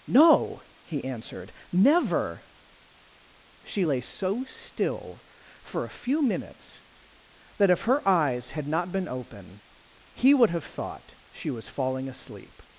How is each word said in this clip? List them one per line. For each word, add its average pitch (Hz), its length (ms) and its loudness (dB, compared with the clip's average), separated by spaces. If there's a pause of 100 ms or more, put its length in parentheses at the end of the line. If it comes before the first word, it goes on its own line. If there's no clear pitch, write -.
"No," 160 540 6 (220)
he - 200 -4
answered. 110 480 -8 (200)
"Never!" 175 720 2 (1200)
She 196 220 -2
lay 143 160 2
so 202 440 -4
still - 800 -6 (400)
for 143 220 -4
a 117 60 -6
few 294 320 -2
minutes - 600 -4 (760)
that 196 120 4
if 175 140 2
her 262 240 2
eyes 147 440 2
had 147 140 -4
not 170 260 -2
been 185 160 -2
open 104 540 -10 (500)
he 277 220 4
would 247 160 6
have 170 140 -2
thought - 520 -10 (160)
she - 180 -6
was 117 180 -6
falling 131 400 -4
asleep. - 540 -14 (160)